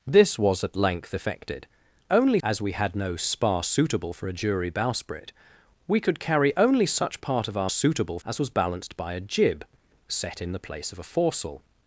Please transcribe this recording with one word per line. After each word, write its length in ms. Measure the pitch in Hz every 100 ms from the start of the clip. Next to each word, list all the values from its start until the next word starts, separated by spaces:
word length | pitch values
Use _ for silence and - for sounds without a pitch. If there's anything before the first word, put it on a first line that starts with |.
| -
This 320 | 180 202 -
was 240 | 101 92
at 120 | 101
length 380 | 92 98 87 -
effected; 540 | 92 - 80 - - - _ _ _ _
only, 280 | 208 269 220
as 180 | 110 107
we 120 | 101
had 220 | 92 101
no 220 | 95 95 85
spar 460 | - - 113 90
suitable 500 | - - 160 104 85
for 140 | 87 95
a 40 |
jury 380 | 90 107 98 90
bowsprit, 600 | 98 120 120 - 78 - _ - - _ _ -
we 120 | 214
could 200 | 214 175
carry 360 | - 151 143 -
only 280 | 233 269
such 360 | 190 - 165 -
part 280 | - 127 113
of 80 | 101
our 140 | 95
suitable 500 | - - 160 85 87
as 140 | - 98
was 120 | 135
balanced 480 | - 90 90 - -
by 180 | 85
a 60 | 90
jib, 440 | 95 - 170 76 - _ _ _ _
set 340 | - 87 -
in 100 | 90
the 60 | 92
place 340 | - 76 -
of 60 | 90
a 40 |
foresail. 600 | - - 170 - 78 69 _ _